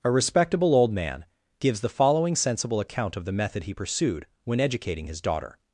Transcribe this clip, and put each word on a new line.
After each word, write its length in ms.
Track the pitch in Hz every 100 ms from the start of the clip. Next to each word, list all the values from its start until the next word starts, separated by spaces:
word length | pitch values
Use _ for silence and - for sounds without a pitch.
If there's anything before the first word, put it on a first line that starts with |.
A 60 | 123
respectable 640 | 131 - 175 170 180 175
old 180 | 131 120
man 340 | 98 80 67 - _ _ _
gives 220 | 135 107
the 120 | -
following 420 | - 139 156 170
sensible 440 | 165 135 113 120 107
account 360 | 101 - 104
of 100 | 98
the 60 | 90
method 340 | 98 104 104
he 100 | 101
pursued 520 | 95 98 - 151 78 - _ -
when 160 | 120
educating 460 | 135 123 101 80 76
his 120 | 80
daughter. 400 | 98 78 60 - _